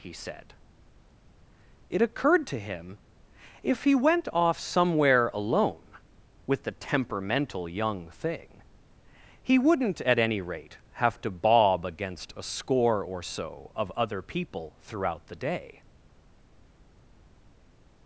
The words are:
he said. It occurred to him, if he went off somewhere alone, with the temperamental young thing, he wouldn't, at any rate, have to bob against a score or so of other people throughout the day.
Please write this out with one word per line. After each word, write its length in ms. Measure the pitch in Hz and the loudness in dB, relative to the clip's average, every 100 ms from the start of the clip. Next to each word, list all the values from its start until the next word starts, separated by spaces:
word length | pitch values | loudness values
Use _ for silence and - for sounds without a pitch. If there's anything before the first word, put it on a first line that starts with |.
he 120 | 87 | -14
said. 400 | 82 - 78 - - - _ - - - - - - - - - - - | -12 -12 -12 -18 -20 -20 _ -20 -20 -20 -20 -20 -20 -20 -20 -20 -20 -6
It 120 | 180 | 0
occurred 460 | 226 - 277 339 269 | 0 2 4 4 2
to 120 | 123 | -8
him, 400 | 101 87 87 98 _ _ - - - - | -6 -10 -10 -16 _ _ -20 -20 -20 -6
if 220 | - 254 | -2 0
he 100 | 285 | 2
went 320 | 277 285 349 - | 4 4 2 0
off 280 | 170 170 165 | 2 2 0
somewhere 720 | - 180 180 156 143 127 120 | 0 2 4 4 6 6 4
alone, 640 | 104 104 165 175 82 - - _ - - _ | -2 0 2 0 -4 -18 -20 _ -20 -20 _
with 180 | - 135 | -4 -2
the 80 | - | -4
temperamental 1000 | - - 135 123 104 98 123 143 95 85 | -10 -2 -2 -2 -6 -2 -2 -2 -6 -6
young 400 | 90 110 98 82 | -2 -2 -2 -10
thing, 540 | - 165 160 - - - - - - - - - - | -6 -6 -6 -12 -20 -20 -20 -20 -20 -20 -20 -20 -12
he 140 | - 254 | 2 4
wouldn't, 440 | 269 320 240 - | 6 4 2 0
at 180 | 127 120 | 2 4
any 220 | 113 107 | 2 0
rate, 360 | 87 82 - - - | -4 -8 -10 -20 -20
have 260 | - 120 - | 0 0 0
to 100 | 113 | -8
bob 540 | 90 110 117 104 90 | 0 4 6 6 2
against 480 | 90 82 95 87 - - | -4 -8 -10 -8 -14 -12
a 60 | |
score 600 | - - - 131 120 107 | -10 -10 -2 2 2 0
or 200 | 87 92 | -2 -8
so 480 | 85 - 80 76 76 | -8 -8 -10 -10 -12
of 160 | - 98 | -6 -6
other 260 | - 113 101 | -2 -4 -4
people 540 | - 180 175 90 80 _ | -6 -8 -8 -10 -12 _
throughout 480 | - 107 95 80 - | -12 -4 -4 -4 -12
the 80 | |
day. 460 | 80 135 165 - - - - - - - - - - - _ - - - - - - - _ - _ - _ | -8 -6 -6 -10 -20 -20 -20 -20 -20 -20 -20 -20 -20 -20 _ -20 -20 -20 -20 -20 -20 -20 _ -20 _ -20 _